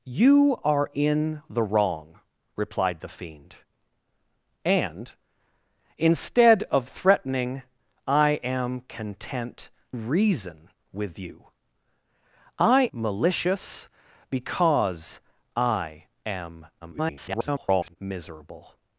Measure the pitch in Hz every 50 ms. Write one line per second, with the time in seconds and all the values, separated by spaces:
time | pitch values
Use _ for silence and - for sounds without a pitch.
0 | _ 127 123 143 226 269 285 285 285 285 262 - - 151 151 143 143 - - -
1 | 147 151 151 151 151 156 156 147 _ _ 107 117 113 98 104 107 104 95 85 78
2 | 76 78 85 - _ _ _ _ _ _ _ - 107 - - 113 95 92 90 80
3 | - 85 - - 92 82 78 73 71 90 - - _ _ _ _ _ _ _ _
4 | _ _ _ _ _ _ _ _ _ _ _ _ _ 170 196 180 113 82 78 87
5 | 120 - - _ _ _ _ _ _ _ _ _ _ _ _ _ _ _ _ -
6 | 156 165 165 - - - - 240 233 233 226 185 196 - - 135 123 - - -
7 | - 185 196 - - 135 131 131 123 123 131 135 - _ _ _ _ _ _ _
8 | _ - 139 151 151 147 147 - - 127 127 131 127 123 127 123 _ - - -
9 | 110 104 98 _ - - - 127 117 120 - - - - _ _ _ _ - 117
10 | 110 113 143 190 220 214 185 117 92 90 80 78 80 85 _ _ _ _ - 98
11 | 104 95 80 101 92 85 - - - _ _ _ _ _ _ _ _ _ _ _
12 | _ _ _ _ _ _ _ _ _ - _ - 165 208 247 269 269 - - 117
13 | 113 110 98 101 127 180 175 - - 175 190 190 - - - - - _ _ _
14 | _ _ _ _ _ _ 135 127 - - - - 175 165 151 131 107 95 90 80
15 | 78 - - - _ _ _ _ _ _ _ 120 123 120 113 98 85 78 78 76
16 | - _ _ _ _ 110 98 92 87 85 82 82 78 - _ _ 85 82 80 -
17 | 156 165 147 - - - - 113 - - 143 135 - - 95 92 85 - 90 _
18 | 98 98 98 92 80 90 80 78 76 - 85 78 - - _ _ _ _ _